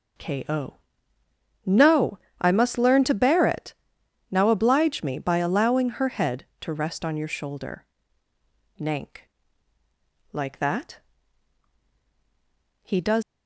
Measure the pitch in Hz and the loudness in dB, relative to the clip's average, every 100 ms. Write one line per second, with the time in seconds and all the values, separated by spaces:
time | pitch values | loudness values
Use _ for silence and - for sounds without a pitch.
0 | _ _ - 139 - 156 135 _ _ _ | _ _ -8 -8 -4 -6 -6 _ _ _
1 | _ _ _ _ _ _ - 202 302 320 | _ _ _ _ _ _ 0 4 6 4
2 | 160 - _ _ 180 196 240 - 247 269 | 0 -4 _ _ 2 2 0 2 4 4
3 | 269 208 247 349 202 - - _ _ _ | 2 2 2 4 2 0 -10 _ _ _
4 | _ _ _ - 208 208 226 277 320 - | _ _ _ 0 2 2 2 2 2 -2
5 | 147 131 - 170 175 190 226 254 254 226 | -6 -4 -2 0 0 2 2 2 -2 -2
6 | 262 - 151 131 - _ - 156 156 - | -4 -2 -2 -4 -10 _ -8 -4 -6 -4
7 | 165 156 156 - 143 143 - - _ _ | -6 -4 -6 -8 -8 -8 -10 -12 _ _
8 | _ _ _ _ _ _ _ _ 151 147 | _ _ _ _ _ _ _ _ -6 -6
9 | 143 - _ _ _ _ _ _ _ _ | -8 -20 _ _ _ _ _ _ _ _
10 | _ _ _ 156 135 - 143 190 - - | _ _ _ -8 -8 -4 -2 -2 -8 -20
11 | _ _ _ _ _ _ _ _ _ _ | _ _ _ _ _ _ _ _ _ _
12 | _ _ _ _ _ _ _ _ - 185 | _ _ _ _ _ _ _ _ -2 -2
13 | 170 226 - _ | 2 0 -2 _